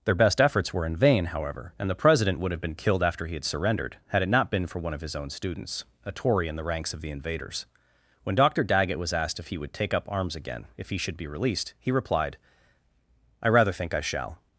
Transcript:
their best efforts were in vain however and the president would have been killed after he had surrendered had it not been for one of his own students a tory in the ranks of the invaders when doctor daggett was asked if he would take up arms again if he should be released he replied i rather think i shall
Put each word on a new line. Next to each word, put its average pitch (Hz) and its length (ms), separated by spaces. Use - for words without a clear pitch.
their 98 100
best 104 260
efforts 131 320
were 87 120
in 82 120
vain 110 280
however 73 520
and 101 120
the 92 60
president 110 440
would 90 120
have 82 100
been 82 140
killed 92 280
after 85 220
he 82 80
had 73 100
surrendered 82 540
had 98 140
it 92 80
not 123 220
been 92 140
for 87 140
one 82 140
of 73 80
his 78 140
own 71 140
students - 540
a 101 60
tory 98 360
in 78 80
the 78 80
ranks 80 300
of 78 80
the 78 100
invaders 73 540
when 95 120
doctor 143 280
daggett 95 360
was 87 140
asked 80 260
if - 80
he 90 100
would 73 160
take 104 200
up 92 160
arms 92 260
again 62 320
if - 120
he 98 80
should 85 200
be 80 100
released 87 520
he - 120
replied 80 460
i 117 80
rather 110 240
think - 200
i 78 80
shall 67 380